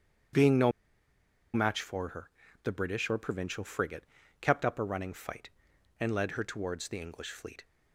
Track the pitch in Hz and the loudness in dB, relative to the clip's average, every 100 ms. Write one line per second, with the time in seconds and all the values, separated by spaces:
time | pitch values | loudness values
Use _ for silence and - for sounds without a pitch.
0 | _ _ _ 139 139 131 127 - _ _ | _ _ _ 6 8 8 4 2 _ _
1 | _ _ _ _ _ 113 107 107 - 95 | _ _ _ _ _ 2 2 2 -6 -6
2 | 87 85 - _ - _ - 92 90 107 | -4 -8 -16 _ -20 _ -6 -2 -2 -2
3 | - 113 - 92 92 - 98 - 85 85 | 0 -2 -2 -4 -4 -6 -6 -4 -4 -4
4 | _ _ _ _ - 143 123 - 104 95 | _ _ _ _ 2 4 2 -2 -4 -4
5 | 95 90 - - - _ _ _ _ _ | -6 -8 -10 -12 -16 _ _ _ _ _
6 | 113 104 101 - 110 110 92 87 - 98 | -2 0 0 -2 -6 -4 -4 -4 -6 -8
7 | 85 85 85 - - - _ _ _ | -8 -10 -12 -10 -12 -14 _ _ _